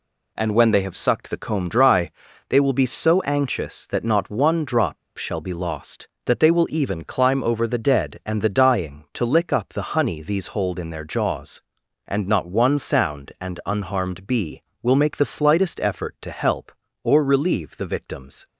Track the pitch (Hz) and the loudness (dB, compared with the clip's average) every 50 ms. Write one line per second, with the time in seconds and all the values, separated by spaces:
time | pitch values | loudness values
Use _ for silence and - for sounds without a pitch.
0 | _ _ _ _ _ _ _ - 110 107 104 113 117 113 104 101 95 98 90 - | _ _ _ _ _ _ _ -2 -2 2 4 4 4 6 4 2 0 0 -6 -2
1 | - 127 117 - - - - 90 - - 110 98 90 87 98 117 131 131 110 92 | 0 0 0 0 -4 -10 -10 -8 -4 -4 -2 -2 0 0 2 4 4 6 4 4
2 | 87 80 _ _ - - - - _ _ - 139 139 139 131 131 131 123 - - | 0 -2 _ _ -20 -20 -20 -20 _ _ 2 2 2 2 2 0 0 0 -2 0
3 | - 160 170 185 - - 147 143 143 127 - - 80 73 - - - _ - 92 | 0 2 2 2 0 0 0 0 0 -2 -2 -6 -6 -6 -6 -10 -8 _ -4 -2
4 | 78 113 110 101 95 - 104 107 139 156 170 165 151 - 123 117 101 78 - _ | 0 2 0 0 0 -2 -2 0 0 2 2 0 -2 0 0 0 0 0 -2 _
5 | _ _ _ - - - 90 82 78 92 87 85 90 85 78 71 - - - - | _ _ _ -12 -6 -6 -6 -4 -4 -4 -4 -2 -2 -4 -4 -6 -6 -10 -10 -10
6 | - _ _ _ _ - 120 - 156 160 170 170 170 - 135 160 139 101 92 82 | -12 _ _ _ _ -2 2 4 4 4 4 2 0 0 0 -2 -2 -2 -2 -6
7 | 80 - - - 127 127 135 135 - 113 120 110 117 113 120 117 113 143 131 104 | -6 -6 0 2 2 2 2 0 0 -2 0 0 0 -2 -2 0 2 2 2 2
8 | 78 73 - - _ - 110 107 95 107 95 135 131 131 127 104 82 71 69 71 | 0 -2 -8 -12 _ -4 -2 0 0 0 2 4 4 4 4 2 -2 -6 -10 -16
9 | - _ _ - 123 117 135 165 170 - 143 120 - _ - 101 95 - - 160 | -20 _ _ -4 -2 2 2 2 2 2 -2 -2 -2 _ -8 -6 -6 -2 -2 0
10 | 151 113 82 78 78 90 104 98 90 - - 110 95 92 87 90 85 82 82 78 | 0 0 -2 -4 -4 -2 -2 -2 -2 -4 -4 -2 -2 -2 -2 -4 -6 -6 -6 -8
11 | 78 78 - 117 110 98 78 69 71 - - - _ _ _ _ _ _ _ _ | -8 -4 -2 -2 0 0 -2 -4 -6 -10 -12 -12 _ _ _ _ _ _ _ _
12 | _ - - 107 98 92 107 95 71 87 90 110 120 131 143 143 - - 151 131 | _ -4 -4 -4 0 2 0 0 0 0 0 2 2 2 2 2 0 0 2 2
13 | 101 76 71 71 69 - - _ 92 92 90 - - - 104 104 98 92 101 95 | 0 0 -4 -8 -12 -16 -12 _ -8 -6 -6 -6 -4 -4 -2 -2 -2 -2 -4 -2
14 | 92 92 90 92 95 - 127 117 92 76 67 - _ _ _ _ - 120 131 143 | -2 -2 -4 -8 -4 -2 -2 -2 -2 -4 -8 -12 _ _ _ _ 0 2 2 4
15 | 147 151 - - 143 - - - 147 147 156 170 190 - - - - 101 92 - | 2 0 0 0 0 0 0 2 2 2 4 4 2 0 -2 -2 -2 -2 -2 -2
16 | 90 80 _ _ - 85 - - - 127 90 69 - - _ _ _ _ _ _ | -8 -8 _ _ -12 -10 -8 -2 0 0 0 0 -6 -16 _ _ _ _ _ _
17 | _ 117 135 156 147 135 139 135 151 185 151 92 78 71 - - 101 85 95 85 | _ 4 4 4 4 4 2 2 2 0 0 0 -2 -8 -8 -8 -4 -4 -4 -4
18 | _ - 85 69 65 69 - - - _ _ | _ -6 -10 -10 -6 -6 -6 -6 -6 _ _